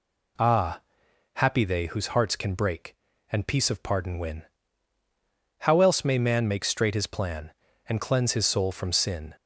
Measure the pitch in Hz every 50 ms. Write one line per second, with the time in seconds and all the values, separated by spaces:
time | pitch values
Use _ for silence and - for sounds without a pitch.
0 | _ _ _ _ _ _ _ - 113 117 117 107 90 85 87 - _ _ _ _
1 | _ _ _ _ _ _ _ - - 135 - 135 107 90 92 87 87 80 - 110
2 | 98 - - 120 117 98 - - - 104 92 - 104 98 85 - _ - _ _
3 | _ _ _ _ _ _ - 104 98 - - 139 - - 117 - _ - 101 95
4 | 85 92 87 85 85 80 78 80 - _ _ _ _ _ _ _ _ _ _ _
5 | _ _ _ _ _ _ _ _ _ _ _ _ - 156 156 170 185 190 170 -
6 | - 139 131 123 120 120 120 117 117 107 101 98 - - - - 113 107 101 107
7 | 98 - - - 98 90 80 78 78 80 _ _ _ _ _ _ _ - 113 107
8 | - - 135 127 123 117 - 113 101 - - 104 95 95 92 - - 92 87 -
9 | - - 90 78 78 76 - _ _